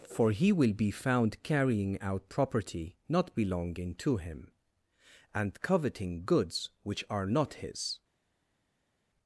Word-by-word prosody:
For 115 Hz, -2 st, +3 dB
he 180 Hz, -, +5 dB
will 140 Hz, -, +5 dB
be 105 Hz, 0 st, +1 dB
found 115 Hz, -4 st, +1 dB
carrying 115 Hz, -10 st, +2 dB
out 95 Hz, 0 st, -5 dB
property 95 Hz, -, -2 dB
not 175 Hz, +4 st, +1 dB
belonging 90 Hz, -4 st, -2 dB
to 130 Hz, -, +1 dB
him, 85 Hz, -4 st, -11 dB, 0.8 s
and 100 Hz, -3 st, -2 dB
coveting 110 Hz, -, 0 dB
goods -, -, +2 dB
which 100 Hz, 0 st, -4 dB
are 100 Hz, -2 st, -1 dB
not 120 Hz, +5 st, +1 dB
his. -, -, -5 dB
105 Hz, 125 wpm, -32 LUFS, 95-130 Hz, 0.8 s, he